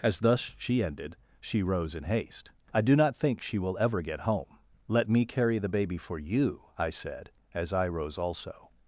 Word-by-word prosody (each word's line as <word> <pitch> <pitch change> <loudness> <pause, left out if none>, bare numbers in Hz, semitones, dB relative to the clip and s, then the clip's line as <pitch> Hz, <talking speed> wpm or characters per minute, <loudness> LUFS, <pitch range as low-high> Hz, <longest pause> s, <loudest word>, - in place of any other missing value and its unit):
As 110 -5 +2
thus 120 +2 +3
she 125 -1 +1
ended, 75 -7 -6 0.2
she 110 - -1
rose 90 -4 -1
in - - -8
haste. - - -3 0.2
"I 110 - +5
do 135 +6 +7
not 150 -3 +5
think 140 -7 0
she 105 - -2
will 95 0 -2
ever 110 -5 +2
get 80 - -6
home. - - -2 0.3
Let 115 0 +3
me 120 +2 +5
carry 115 -2 +2
the 100 -1 -2
baby 95 -2 0
for 85 -1 -8
you!" 120 - 0
I - - 0
said, - - -8 0.2
as 85 +2 -4
I 95 -1 +2
rose 80 -3 -5
also. 85 -1 -6
105 Hz, 205 wpm, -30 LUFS, 90-120 Hz, 0.3 s, do